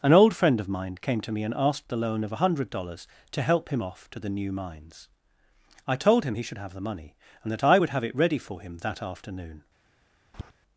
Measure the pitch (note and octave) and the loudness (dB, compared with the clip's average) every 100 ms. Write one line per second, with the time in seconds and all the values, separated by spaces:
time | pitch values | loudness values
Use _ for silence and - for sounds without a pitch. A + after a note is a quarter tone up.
0 | C#3 E3+ A3 - E3+ A#2 F#2+ F#2 F#2 F#2 | 8 8 8 6 2 2 0 -4 -6 -6
1 | - A#2 - G#2+ G#2+ A#2+ C#3 C#3+ - A#2+ | -4 -4 -2 -4 -4 0 0 -2 -6 -4
2 | A2+ A2 G#2+ G#2+ F#3 D3+ A#2+ G#2 F2 E2+ | -2 -2 -4 0 0 0 -4 -6 -8 -12
3 | - - _ - B2+ E3+ E3 C3 F#2 - | -16 -20 _ -4 0 0 0 -4 -4 -10
4 | - - G2+ G2+ G2 F#2+ F#2 D#2 D#2 - | -16 -10 -6 -4 -4 -6 -8 -12 -18 -20
5 | - _ _ _ _ _ _ - - C3 | -20 _ _ _ _ _ _ -14 -6 2
6 | G3+ A#3+ D3+ A2 A#2 G#2+ G2 F#2+ G#2 F#2 | 4 4 2 -6 -6 -10 -12 -8 -8 -8
7 | D#2 _ - - A2 A2 C#3 F#3+ E3 C3 | -12 _ -20 -10 -6 2 6 6 4 -2
8 | A2+ B2+ E3 C#3+ - F2+ F#2+ E2+ A2 F#2 | -4 0 0 0 -6 -12 -12 -8 -8 -6
9 | G2 F2+ - F#2 E2+ D#2 _ _ _ _ | -8 -10 -10 -10 -10 -14 _ _ _ _
10 | _ _ _ - - _ _ | _ _ _ -16 -16 _ _